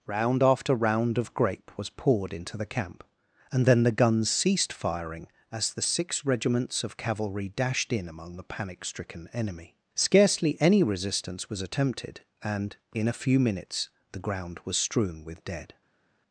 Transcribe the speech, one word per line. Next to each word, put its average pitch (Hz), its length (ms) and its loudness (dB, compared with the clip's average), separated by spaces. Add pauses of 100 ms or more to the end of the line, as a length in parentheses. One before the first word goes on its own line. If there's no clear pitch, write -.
Round 113 360 0
after 135 320 4
round 113 440 2
of 117 160 -4
grape - 440 -2
was 104 140 -8
poured 98 420 0
into 87 240 -10
the 104 80 -4
camp; - 380 -6 (480)
and 127 160 4
then 120 160 8
the 117 80 6
guns 110 400 4
ceased - 420 0
firing, 85 540 -6 (240)
as 110 240 -4
the 120 60 -4
six - 440 -4
regiments 123 580 0
of 110 140 -10
cavalry 101 520 -4
dashed 127 440 -2
in 92 160 -2
among 82 260 -14
the - 140 -14
panic 92 340 -10
stricken 85 480 -12
enemy. 98 440 -6 (180)
Scarcely - 680 4
any 190 220 6
resistance 95 680 -2
was 95 100 -6
attempted - 600 -2 (200)
and, 104 360 -4 (180)
in 110 140 2
a 113 40 -2
few 131 240 2
minutes, 113 520 0 (240)
the 98 60 -8
ground 92 440 -6
was 95 140 -4
strewn 85 480 -2
with 82 180 -12
dead. 80 320 -10 (560)